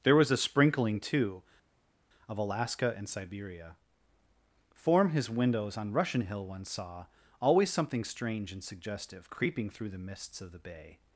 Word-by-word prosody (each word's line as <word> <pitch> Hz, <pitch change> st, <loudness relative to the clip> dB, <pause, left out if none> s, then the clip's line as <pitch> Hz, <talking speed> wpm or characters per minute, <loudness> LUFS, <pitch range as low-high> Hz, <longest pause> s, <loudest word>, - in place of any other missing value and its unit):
There 135 Hz, +1 st, +8 dB
was 150 Hz, -3 st, +7 dB
a 130 Hz, -, +5 dB
sprinkling, 130 Hz, -6 st, +4 dB
too, 100 Hz, -, -1 dB, 0.8 s
of 110 Hz, -, -8 dB
Alaska 115 Hz, +3 st, -1 dB
and 100 Hz, +1 st, -10 dB
Siberia. 95 Hz, -5 st, -10 dB, 1.0 s
Form 180 Hz, +2 st, +5 dB
his 135 Hz, -7 st, 0 dB
windows 115 Hz, -4 st, 0 dB
on 105 Hz, -1 st, -5 dB
Russian 160 Hz, -6 st, +2 dB
Hill 100 Hz, -2 st, -7 dB
one 95 Hz, 0 st, -11 dB
saw 90 Hz, -1 st, -8 dB, 0.3 s
always 180 Hz, +9 st, +6 dB
something 150 Hz, -, -1 dB
strange 110 Hz, -4 st, -5 dB
and 95 Hz, 0 st, -12 dB
suggestive 100 Hz, +2 st, -10 dB
creeping 110 Hz, -4 st, -2 dB
through 105 Hz, +1 st, -9 dB
the 95 Hz, -, -12 dB
mists 95 Hz, +1 st, -11 dB
of 90 Hz, -2 st, -14 dB
the 90 Hz, -, -16 dB
bay. 80 Hz, -, -16 dB
105 Hz, 155 wpm, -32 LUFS, 95-130 Hz, 1.0 s, There